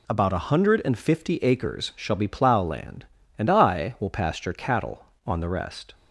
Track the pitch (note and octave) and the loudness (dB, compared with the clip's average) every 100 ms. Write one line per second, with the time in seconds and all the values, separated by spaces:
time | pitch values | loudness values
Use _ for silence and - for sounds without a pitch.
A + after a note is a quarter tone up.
0 | - G#2+ F#2+ F#2 - D3+ G3+ A3 - A#2+ | -2 2 2 0 0 2 4 2 0 -2
1 | - D#3+ - F3 B2+ C3 - - - - | 0 0 0 0 2 2 0 -6 -10 -10
2 | - G2 G#2 - C3 A2+ F2 B1+ G#1+ G1+ | -4 -2 -2 2 4 4 0 -6 -10 -16
3 | - _ _ - A2 G#3 C3 F2 F2+ - | -20 _ _ -4 2 6 4 2 -4 -4
4 | G2 - E2 - - E2+ - A#2 - - | -6 -2 -2 -2 -8 -6 -2 -2 -2 -12
5 | _ _ - E2+ E2+ F2+ - - - - | _ _ -6 -4 -2 -4 -6 -12 -18 -20
6 | _ | _